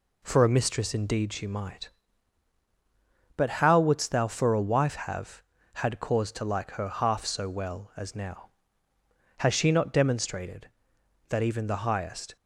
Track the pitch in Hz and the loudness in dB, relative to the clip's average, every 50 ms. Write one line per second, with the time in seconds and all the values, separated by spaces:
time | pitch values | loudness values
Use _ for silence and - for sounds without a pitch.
0 | _ _ _ _ _ - - 139 123 113 120 131 120 - - - 107 - - 110 | _ _ _ _ _ 2 4 6 6 6 6 4 2 2 -4 -4 -4 -2 -2 -4
1 | 107 104 117 110 107 104 - - 107 101 101 104 101 92 - - - - _ _ | -2 -2 0 -2 -2 -2 -4 -8 -8 -6 -6 -6 -6 -8 -12 -14 -18 -18 _ _
2 | _ _ _ _ _ _ _ _ _ _ _ _ _ _ _ _ _ _ _ _ | _ _ _ _ _ _ _ _ _ _ _ _ _ _ _ _ _ _ _ _
3 | _ _ _ _ _ _ _ - 147 123 - - 147 156 170 170 165 151 147 147 | _ _ _ _ _ _ _ -2 0 0 2 4 6 6 8 6 6 4 2 2
4 | - - - 120 117 110 - - 131 120 113 107 101 101 113 131 147 147 - - | 0 -2 0 0 0 0 0 0 2 2 2 2 2 2 2 2 2 0 -2 -6
5 | - - 95 92 95 - - - _ _ _ _ _ _ - - - 117 113 - | -8 -8 -8 -8 -8 -12 -18 -20 _ _ _ _ _ _ -10 -4 -4 -4 -4 -4
6 | - - 123 113 107 98 - - 113 107 101 95 95 - - - 104 95 - - | -2 0 0 0 0 -2 -6 -8 -4 -2 -2 -4 -4 -6 -6 -6 -6 -6 -2 0
7 | 120 113 110 104 - - - - 98 95 92 98 95 92 90 92 101 - _ - | 0 0 0 0 -4 -8 -6 -4 -6 -6 -4 -4 -6 -6 -6 -8 -12 -14 _ -12
8 | 104 98 - 104 101 95 90 - - _ _ _ _ _ _ _ _ _ _ _ | -12 -10 -8 -8 -8 -8 -10 -12 -18 _ _ _ _ _ _ _ _ _ _ _
9 | _ _ _ _ _ _ _ - - 131 - - - 156 160 165 147 135 - 143 | _ _ _ _ _ _ _ 0 0 0 2 2 2 4 4 4 2 4 4 4
10 | 139 135 120 117 - - - 95 90 90 92 98 - - _ _ _ _ _ _ | 4 4 2 -2 -4 -6 -8 -10 -10 -10 -12 -16 -18 -20 _ _ _ _ _ _
11 | _ _ _ _ _ _ - 110 113 117 110 113 110 104 104 98 104 117 110 98 | _ _ _ _ _ _ -2 0 0 0 0 -2 -2 -2 -4 -2 -2 -2 -2 -2
12 | 87 82 - - - - - _ _ | -4 -6 -10 -12 -14 -14 -18 _ _